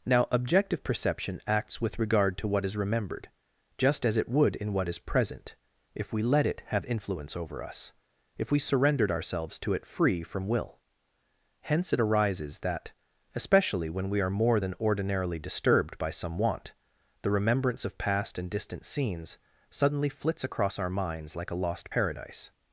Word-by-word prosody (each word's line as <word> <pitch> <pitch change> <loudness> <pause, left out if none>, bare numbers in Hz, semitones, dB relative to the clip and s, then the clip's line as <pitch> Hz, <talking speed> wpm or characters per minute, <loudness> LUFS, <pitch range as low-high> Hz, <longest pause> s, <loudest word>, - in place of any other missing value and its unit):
Now, 125 -1 +5
objective 135 +12 +2
perception - - -1
acts 105 +1 0
with 115 -1 -3
regard 105 -4 +3
to 105 - -3
what 100 -1 +1
is 95 +2 -3
remembered 105 -1 -2 0.5
just 135 0 +3
as 110 -2 +3
it 110 - +1
would 145 +4 +4
in 105 0 -4
what 95 -2 0
is 85 - -2
present, - - -1 0.4
if - - -6
we 110 - 0
let 145 +6 +4
it - - -2
have - - -1
influence 100 - -4
over 85 -3 -6
us, - - -6 0.4
if - - -4
we 145 - +5
surrendered 140 -5 +4
ourselves 80 -1 -2
to - - -2
it - - -4
free 85 - +2
from 95 +4 -6
will. 120 0 -2 0.8
Hence 165 +5 +1
it - - +3
arises 105 -9 +1
that, - - -4 0.4
especially 100 - +4
when 95 +3 -3
we 100 0 +1
are 95 -1 +1
more 110 +2 +3
than 95 -2 -1
ordinarily 95 -5 0
disturbed 75 - +2
by - - -2
some 85 -1 -1
want, - - -1 0.5
the - - -1
remembrance 115 +5 +2
of - - -6
past 100 -2 0
and 90 0 -4
distant 105 +3 -2
scenes 95 - 0 0.3
suddenly 145 0 +2
flits 160 +2 -1
across 100 -6 -1
our 90 -2 -1
minds 80 -5 -3
like 85 +1 -6
a 85 - -3
lost 85 -1 -3
paradise. - - -3
105 Hz, 175 wpm, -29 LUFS, 90-120 Hz, 0.8 s, Now